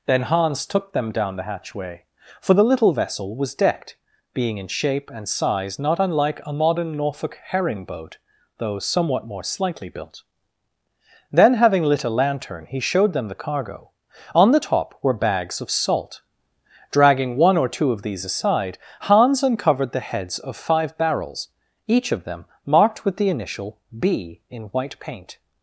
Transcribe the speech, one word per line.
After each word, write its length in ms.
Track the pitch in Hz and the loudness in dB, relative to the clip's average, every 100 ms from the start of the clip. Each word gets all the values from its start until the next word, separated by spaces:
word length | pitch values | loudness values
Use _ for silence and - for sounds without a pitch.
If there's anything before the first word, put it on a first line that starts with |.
| - | 2
Then 160 | 131 | 0
Hans 420 | 120 170 165 139 | 2 0 0 -2
took 280 | - - - | -2 -4 -2
them 180 | 135 113 | -4 -2
down 240 | 110 98 | -4 -4
the 140 | 95 95 | -6 -8
hatchway, 560 | 98 - 104 92 85 _ _ - - | -10 -10 -10 -10 -12 _ _ -20 -8
for 120 | - | 2
the 120 | 185 | 4
little 280 | 226 262 214 | 4 4 4
vessel 420 | 127 95 - 98 | 2 -4 -6 -8
was 200 | 120 135 | -6 -6
decked, 420 | - 190 - - - _ _ _ | 2 0 0 -12 -20 _ _ _
being 240 | 131 120 104 | -4 -4 -4
in 100 | 95 | -8
shape 440 | - 147 139 - | -4 -2 -2 -6
and 200 | 117 104 | -12 -8
size 500 | - 143 101 98 - | -4 -2 -2 -4 -4
not 200 | 147 165 | -2 0
unlike 420 | 190 156 147 151 | 0 0 -2 -4
a 80 | - | -8
modern 440 | 147 160 170 165 151 | -2 0 0 -4 -4
Norfolk 420 | 147 143 156 - - | -4 -4 -10 -10 -6
herring 380 | 190 175 104 | -2 -2 -4
boat, 340 | 90 87 80 - _ _ _ _ | -8 -10 -12 -18 _ _ _ _
though 200 | 110 101 | -4 -4
somewhat 480 | - 180 170 123 117 | -2 0 0 -2 -4
more 160 | 98 | -10
slightly 460 | - - 185 - 92 | -10 -4 -4 -4 -12
built. 340 | - 78 - _ _ _ _ _ _ _ _ _ _ _ | -10 -12 -16 _ _ _ _ _ _ _ _ _ _ _
Then 240 | 147 220 | 6 6
having 280 | 233 226 190 | 8 4 4
lit 220 | 151 143 | 2 2
a 60 | 120 | 2
lantern, 560 | 113 139 139 - 85 80 | 0 0 -2 -8 -12 -8
he 140 | 131 | -6
showed 320 | - 180 202 | 0 2 2
them 160 | 151 107 | 0 -6
the 60 | |
cargo. 560 | 92 - 147 117 92 - _ _ - - | -8 -4 -4 -6 -12 -16 _ _ -20 -2
On 180 | 160 208 | 6 6
the 80 | 294 | 6
top 380 | - 101 78 - | 4 -2 -2 -2
were 120 | 135 | -2
bags 480 | 110 113 95 90 - | 0 0 0 -4 -8
of 100 | 120 | -6
salt. 500 | - - 143 - - _ _ _ _ _ _ _ | -4 0 -2 -4 -18 _ _ _ _ _ _ _
Dragging 460 | 143 143 135 131 123 | 6 6 6 0 2
one 200 | 175 185 | 4 4
or 100 | 127 | 0
two 240 | - 143 | 0 0
of 100 | 104 | 0
these 240 | 107 95 92 | -4 -6 -6
aside, 520 | - 208 147 95 - - - | -4 -2 -2 -4 -8 -20 -16
Hans 400 | - 202 254 269 | 4 6 6 4
uncovered 500 | 262 233 - 135 131 | 2 2 2 2 0
the 80 | 131 | -4
heads 380 | - 110 92 - | -4 -6 -4 -8
of 180 | - - | -8 -10
five 400 | - 160 156 - | 0 0 0 -2
barrels, 520 | 160 127 76 - - _ _ _ - | 0 0 -4 -10 -14 _ _ _ 0
each 240 | 247 - | 0 2
of 120 | 101 | -4
them 220 | 87 85 - _ - | -4 -10 -12 _ 2
marked 380 | 151 220 - | 4 4 2
with 140 | 202 185 | -4 0
the 120 | 202 | -2
initial 480 | 143 92 - 101 - _ 113 | -2 -6 -8 -10 -12 _ -2
B 440 | 180 156 85 85 _ | 0 0 -4 -14 _
in 160 | 120 107 | -14 -6
white 320 | 131 139 - | -4 -6 -10
paint. 380 | - 113 90 - _ _ | -12 -12 -16 -20 _ _